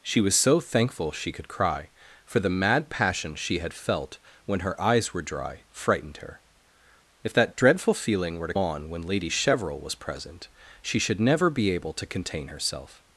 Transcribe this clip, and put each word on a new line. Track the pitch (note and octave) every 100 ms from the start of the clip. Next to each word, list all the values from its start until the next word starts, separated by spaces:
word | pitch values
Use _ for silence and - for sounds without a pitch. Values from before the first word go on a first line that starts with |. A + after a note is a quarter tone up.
She | - A#2+
was | G2
so | - C3 D3
thankful | - A#2 B2 - D#2
she | - F2
could | - -
cry, | - F#2 D2 D#2 _ - -
for | - -
the | F#2+
mad | F#2 G2 C3 D3
passion | - G2+ - D#2+
she | D#2 - E2
had | E2
felt | - - F2 C2+ - - -
when | - G2
her | F#2 -
eyes | G#2 A#2+ -
were | F2+
dry | D2 D2 C2+ - _
frightened | - - F2 D2+ D2
her. | - - _ _ _ _ _ _ _ _
If | G#2+
that | - A2+
dreadful | - B2+ F3+ -
feeling | G#3 - G2 F2 E2+
were | E2
to | G2
on | F2+ D2+ D#2
when | E2+
Lady | E2+ G2 E2+
Cheverel | - - C#3 F2 C#2
was | C#2+
present, | - - C#2+ - E2 - - - -
she | - A2+
should | - G2
never | A#2 E3 F3+
be | C3 G2+
able | F2 D#2
to | - -
contain | F#2+ F2 D#2+ C2+
herself. | C#2+ - D2 - - _